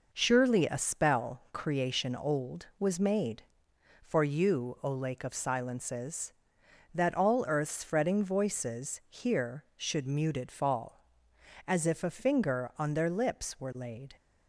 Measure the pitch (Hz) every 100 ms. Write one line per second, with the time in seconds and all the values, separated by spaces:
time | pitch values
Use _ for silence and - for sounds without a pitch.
0 | _ - - 240 262 220 143 - - -
1 | 151 127 120 123 - - 160 139 127 -
2 | 127 123 147 143 127 165 - _ 196 175
3 | 202 214 131 104 - _ _ _ _ -
4 | - 165 147 147 196 151 123 - 143 131
5 | 131 127 127 - 135 127 123 123 - 123
6 | 131 - - _ _ _ _ - _ 160
7 | 175 - 196 247 - 151 151 - - 156
8 | 156 202 190 190 202 - 123 117 139 -
9 | _ - 247 185 120 139 _ _ - 156
10 | 131 143 156 147 127 - 139 120 - -
11 | _ _ _ _ - - - 185 160 156
12 | 180 - 262 285 175 127 123 - 151 151
13 | 165 180 247 - - - 131 127 123 113
14 | 135 - _ _